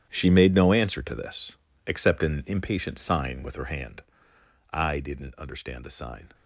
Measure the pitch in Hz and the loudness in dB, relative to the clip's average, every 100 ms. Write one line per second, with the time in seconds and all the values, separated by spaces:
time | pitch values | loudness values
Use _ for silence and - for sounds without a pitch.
0 | _ - 92 92 92 95 92 110 104 - | _ 2 6 8 8 8 6 4 2 -2
1 | - 58 - - - - _ _ - 87 | -6 -8 -8 -10 -14 -16 _ _ -6 2
2 | 95 82 80 73 71 95 - 95 - - | 2 2 -2 -2 -4 -6 -2 -4 -4 -2
3 | - 85 65 64 67 - 65 71 62 - | 0 0 -2 -8 -10 -10 -8 -8 -8 -14
4 | _ _ _ _ _ _ _ 73 80 73 | _ _ _ _ _ _ _ -4 -2 -2
5 | 69 67 67 - 69 69 - 62 60 - | -6 -10 -10 -12 -12 -12 -10 -12 -10 -10
6 | 62 52 - _ | -10 -14 -18 _